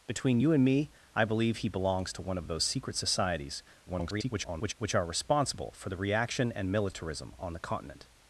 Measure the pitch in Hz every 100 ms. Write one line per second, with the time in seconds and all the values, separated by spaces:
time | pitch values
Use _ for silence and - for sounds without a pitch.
0 | - 113 135 120 143 156 131 135 147 -
1 | - 104 107 110 113 110 113 92 95 92
2 | 92 - 90 92 80 82 - 135 127 -
3 | 95 - 92 82 69 - - - - 90
4 | 85 104 127 101 - 82 104 - 107 104
5 | 85 85 - 147 139 - 58 - - 90
6 | 98 104 120 - 120 107 95 104 98 -
7 | 82 73 58 - 90 82 - 113 - 67
8 | - -